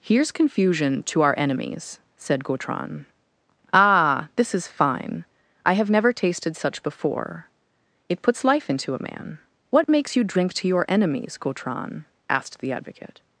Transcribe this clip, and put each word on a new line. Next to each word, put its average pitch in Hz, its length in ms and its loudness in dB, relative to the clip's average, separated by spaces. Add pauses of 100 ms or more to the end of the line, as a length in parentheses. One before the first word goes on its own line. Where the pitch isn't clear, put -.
"Here's 262 280 2
confusion 175 720 2
to - 180 0
our 143 160 4
enemies," - 600 -4 (180)
said 135 260 -2
Gautran. 139 600 -6 (680)
"Ah, 170 640 4
this 240 200 0
is 175 120 -4
fine! - 580 -2 (380)
I 180 100 4
have 202 180 2
never 214 200 4
tasted 175 460 -4
such - 240 -4
before. - 720 -6 (580)
It 180 140 -4
puts - 200 2
life 277 240 0
into 135 280 -4
a - 60 -10
man." - 360 -12 (320)
"What - 180 2
makes 294 280 0
you 247 80 4
drink 185 320 0
to - 120 -4
your 180 220 2
enemies, 185 480 0
Gautran?" - 680 -8 (240)
asked 135 300 -2
the 131 120 -6
Advocate. - 500 -12 (180)